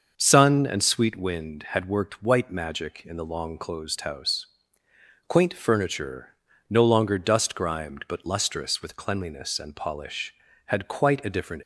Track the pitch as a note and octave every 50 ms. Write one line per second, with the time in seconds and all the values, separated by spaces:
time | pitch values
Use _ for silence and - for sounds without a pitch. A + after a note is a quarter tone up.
0 | _ _ _ _ - - - C#3 C#3 C#3+ C#3+ C#3+ C#3 - - G#2 - - - -
1 | A#2 A2+ - F#2 F#2 F#2 F2 E2 D#2+ D#2 D2+ D2 - - - F#2+ F2+ F#2 G2+ G2+
2 | G2 - - - G2+ A2+ B2+ B2 A#2+ - F#2 F2+ E2+ D#2+ D#2 - E2 D2+ _ -
3 | - - E2+ E2+ E2 D#2+ E2 E2 E2 E2 D#2+ D#2 - - E2+ D#2+ D#2 D#2 - -
4 | - D2+ C#2+ C#2 D2+ - - - - _ _ _ _ _ _ _ _ _ _ _
5 | _ _ _ _ _ _ - E3+ F3+ F3 - - - - A2+ G#2 F#2+ E2+ - -
6 | D2+ C2+ B1+ B1+ - - _ _ _ _ _ _ _ _ G2+ A#2 A#2 A#2 A#2 A2
7 | A2 G2 G2+ F#2+ F2+ - G#2+ A2 - - - - F#2+ E2+ D#2+ D#2+ D#2 D2 C#2+ C#2
8 | - - F2 - _ E2 F#2+ G2+ - - - D#2+ C#2 - - - - - - -
9 | - - G2+ G2 F2+ E2+ D2 C2+ - - - - D2+ D2+ D2 - - E2+ D2+ D2
10 | C#2+ - - - - - _ _ _ _ _ _ _ - - G2 - _ - -
11 | C#3+ C#3+ C#3+ C3+ - G#2 F#2+ F#2 - - E2+ D#2 -